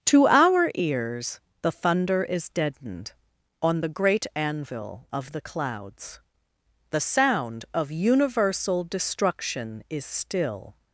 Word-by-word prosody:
To 280 -1 +8
our 345 +4 +7
ears 120 -7 -3 0.2
the 165 - +1
thunder 180 +3 +1
is 175 -3 -4
deadened 130 - -5 0.5
on 165 0 +1
the 165 0 -2
great 195 +6 +2
anvil 135 -7 -5
of 140 0 -6
the 155 - -6
clouds. 120 - -8 0.7
The 155 - +1
sound 135 - +1
of 155 -3 -2
universal 200 - +2
destruction 170 - -3
is 150 -3 -6
still. 150 - -4
160 Hz, 115 wpm, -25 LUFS, 130-190 Hz, 0.7 s, To